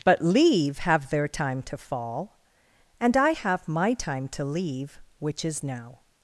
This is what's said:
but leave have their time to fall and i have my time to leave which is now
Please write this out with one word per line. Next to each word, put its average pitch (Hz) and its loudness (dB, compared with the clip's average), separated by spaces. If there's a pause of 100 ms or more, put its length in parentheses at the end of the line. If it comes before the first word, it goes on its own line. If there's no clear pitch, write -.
but 180 4
leave 180 4
have 156 0
their 147 0
time 135 -4
to - -10
fall 123 -8 (600)
and 240 2
i 277 6
have 185 -2
my 170 0
time 135 -4
to - -6
leave 143 -6 (200)
which 147 -6
is 156 -4
now 123 -10 (240)